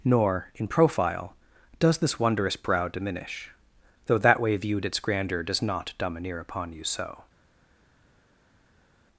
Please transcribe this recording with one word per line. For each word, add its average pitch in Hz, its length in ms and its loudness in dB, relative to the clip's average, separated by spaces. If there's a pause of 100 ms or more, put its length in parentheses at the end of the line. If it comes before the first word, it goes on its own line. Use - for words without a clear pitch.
Nor, 107 520 2
in 110 120 -4
profile, 90 680 0 (440)
does 165 200 4
this - 200 -2
wondrous 104 360 2
brow 90 320 0
diminish; 92 640 -8 (560)
though 117 100 4
that 113 220 8
way 110 180 2
viewed 101 280 -2
its 95 140 -4
grandeur 95 440 -2
does 95 180 -4
not 95 360 -4
domineer 87 420 -6
upon 85 340 -8
you 80 100 -16
so. - 400 -8 (2000)